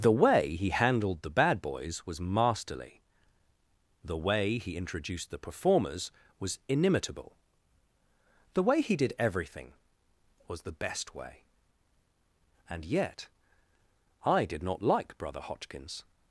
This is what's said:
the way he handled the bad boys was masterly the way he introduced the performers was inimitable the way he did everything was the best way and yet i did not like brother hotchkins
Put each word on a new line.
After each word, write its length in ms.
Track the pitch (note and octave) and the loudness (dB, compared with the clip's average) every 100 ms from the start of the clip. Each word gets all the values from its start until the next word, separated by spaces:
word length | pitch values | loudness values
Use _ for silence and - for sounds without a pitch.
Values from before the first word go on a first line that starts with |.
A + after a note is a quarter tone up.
the 220 | A#2 A2+ | 6 8
way 320 | A#3+ G#3 C#2+ | 8 6 2
he 140 | E2 F#2+ | -2 -2
handled 520 | - A#2+ B2 G2+ E2+ | 2 4 4 0 -4
the 80 | E2+ | 0
bad 320 | D#2 D#3+ A#2+ | 2 4 2
boys 460 | D2+ C2 D2+ E2 - | -4 -6 -6 -8 -10
was 120 | D#2+ | -6
masterly 840 | F2 G#2 A#2+ A2 - C#2 A#1+ - _ _ _ _ _ _ _ _ _ _ | -2 2 2 2 -6 -10 -12 -18 _ _ _ _ _ _ _ _ _ _
the 140 | E2 D#2+ | -6 -2
way 400 | F2 G#2 G2+ A#2 | 2 2 2 -2
he 180 | F#2+ | -4
introduced 540 | E2 F2+ E2+ D2 F2 - | -8 -6 -8 -6 -8 -8
the 80 | - | -12
performers 760 | - - F#3 F#3+ E2 E2+ - _ _ _ | -12 -2 2 4 2 -6 -10 _ _ _
was 180 | F#2+ - - | -8 -8 -2
inimitable 720 | C#3 F#3+ C3 - D2 - _ _ _ _ _ _ _ _ _ _ _ _ | 2 4 2 -2 -10 -16 _ _ _ _ _ _ _ _ _ _ _ _
the 80 | - | 2
way 180 | F#3+ D#4 | 4 2
he 140 | C#4+ | 2
did 180 | F3 B2+ - | 2 2 2
everything 540 | A#2 F2+ D#2+ - B1 _ _ _ _ _ _ _ - | 0 0 -4 -10 -16 _ _ _ _ _ _ _ -12
was 160 | E2+ | -10
the 160 | - D#2+ | -10 -6
best 340 | F2+ - - | -6 -6 -10
way 300 | C2+ B1+ - _ _ _ _ _ _ _ _ _ _ _ _ - | -12 -14 -16 _ _ _ _ _ _ _ _ _ _ _ _ -12
and 160 | E2+ | -10
yet 440 | D#2+ D#3+ B2+ - - _ _ _ _ _ _ _ _ _ | -4 -2 -2 -8 -18 _ _ _ _ _ _ _ _ _
i 180 | - F#3 | 0 2
did 180 | F2+ D#2+ | 0 -4
not 180 | F2+ F#2 | -4 -2
like 380 | G#2+ A3 - - | 0 0 -2 -10
brother 220 | D2+ C#2+ | -10 -10
hotchkins 640 | - D#2+ - C#2 C2+ - - _ _ | -10 -12 -12 -14 -12 -14 -16 _ _